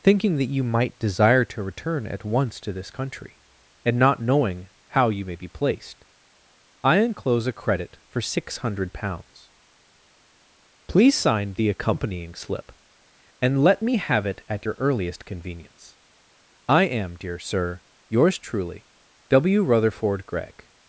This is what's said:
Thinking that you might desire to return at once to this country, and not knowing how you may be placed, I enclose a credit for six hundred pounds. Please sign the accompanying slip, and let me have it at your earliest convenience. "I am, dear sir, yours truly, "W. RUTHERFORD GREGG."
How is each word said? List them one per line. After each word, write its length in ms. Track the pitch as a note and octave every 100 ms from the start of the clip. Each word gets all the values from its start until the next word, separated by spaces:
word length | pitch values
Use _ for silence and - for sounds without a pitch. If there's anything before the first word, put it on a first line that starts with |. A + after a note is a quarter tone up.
Thinking 340 | - G#3 G#3 D3+
that 120 | C3
you 140 | C3+
might 340 | B2 A#2 A#2+ _
desire 480 | A2 F2+ A2 B2+
to 180 | A#2+ -
return 440 | F#2+ - E3 D#3+ A2
at 180 | G2+
once 340 | G#2+ A#2 C3 -
to 120 | -
this 160 | F#2 F#2
country, 520 | - C3+ - - _ _ _ _ _
and 140 | A#2+ A#2+
not 220 | C3 -
knowing 480 | A#2 C#3+ A2 F2+ F#2+ _ _
how 220 | C#3 A#2+
you 160 | G2+
may 100 | F#2
be 120 | E2+ F2+
placed, 580 | - C#3 A#2 - - _ _ _ _ _ _ _ _
I 140 | C3 E3+
enclose 480 | A#3 - C3 A#2+
a 80 | A#2
credit 460 | - - F#2 F2+ - _
for 140 | B2
six 360 | - - - -
hundred 360 | A#2 G2+ F#2
pounds. 580 | - G2+ F2 - - - _ _ _ _ _ _ _ _ _ _ _ _ _ -
Please 260 | F3 B3+
sign 400 | - D#3 A2 G2+
the 160 | F#2+ A2
accompanying 640 | G2 - - A2+ F2+ E2+
slip, 380 | E2+ - G2 - - _ _ _ _ _ _
and 220 | B2+ C#3
let 200 | D3+ -
me 140 | A3 A#3+
have 280 | - A#2+
it 180 | G2+ F#2+ -
at 160 | G#2
your 120 | A2 -
earliest 500 | C3+ B2 F2 - -
convenience. 720 | F#2 F2 E2+ D#2 _ - _ _ _ _ _ _ _ -
"I 180 | D3
am, 340 | F#3+ A#2 F#2 F2
dear 200 | F2+ F2
sir, 460 | - G2 F2 F2 _ _ _
yours 300 | A2 E3+ -
truly, 500 | - A2 F2 F#2 _ _ _ _ _
"W. 360 | C3+ E3+ G#3
RUTHERFORD 600 | E3 A#2 A2 - G#2 G2 -
GREGG." 440 | E2+ F#2 - _ _